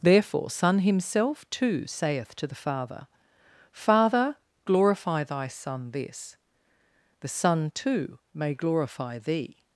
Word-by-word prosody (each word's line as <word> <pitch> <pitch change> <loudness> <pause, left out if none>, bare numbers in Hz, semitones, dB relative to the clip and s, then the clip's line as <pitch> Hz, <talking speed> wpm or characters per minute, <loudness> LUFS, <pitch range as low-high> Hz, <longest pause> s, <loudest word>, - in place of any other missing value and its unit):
Therefore 200 +4 +5
Son 180 +2 +3
Himself 215 +8 +1
too 250 -5 -1
saith 145 - -3
to 150 - -5
the 135 - -13
Father, 135 -3 -6 0.6
Father, 235 +6 +4 0.3
glorify 190 -4 +3
Thy 140 -2 -6
Son 130 -2 -9
this 135 0 -9 0.8
the - - -7
Son 160 -3 +1
too 265 -5 -2
may 150 -3 -3
glorify 135 -6 -2
Thee. 155 +2 -5
165 Hz, 115 wpm, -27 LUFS, 140-205 Hz, 0.8 s, Therefore